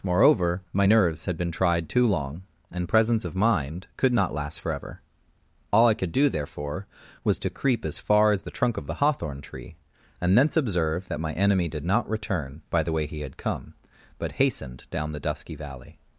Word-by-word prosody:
Moreover, 90 - +3
my 100 0 +3
nerves 95 -6 +4
had 90 -4 -2
been 85 0 -2
tried 85 -2 +1
too 125 +7 +3
long, 80 -3 -2 0.3
and 90 0 -3
presence 110 +1 +3
of 85 +1 -6
mind 95 -5 0
could 130 -2 +2
not 95 -9 +2
last 75 +3 -2
forever. 80 -5 -5 0.7
All 115 +3 +7
I 115 - +5
could 95 -5 -4
do, 140 - +4
therefore, 75 - -5 0.4
was - - +2
to - - -1
creep 130 -4 -1
as - - 0
far 105 0 +4
as 100 -2 -1
the - - -8
trunk 120 -2 0
of - - -5
the - - -3
hawthorn 85 - 0
tree, - - -11 0.5
and 90 +3 +4
thence 145 +6 +5
observe 90 - 0
that 75 - -3
my 80 0 -3
enemy 95 -2 +2
did 75 -1 -6
not 105 +6 +1
return 90 -10 -3
by 85 - +2
the 80 +1 -3
way 80 -1 0
he 75 0 -7
had 70 -3 -8
come, - - -4 0.4
but - - -4
hastened 65 -2 0
down 75 0 -3
the 75 - -5
dusky - - -3
valley. 70 -4 -11
90 Hz, 200 wpm, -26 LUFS, 75-105 Hz, 0.7 s, All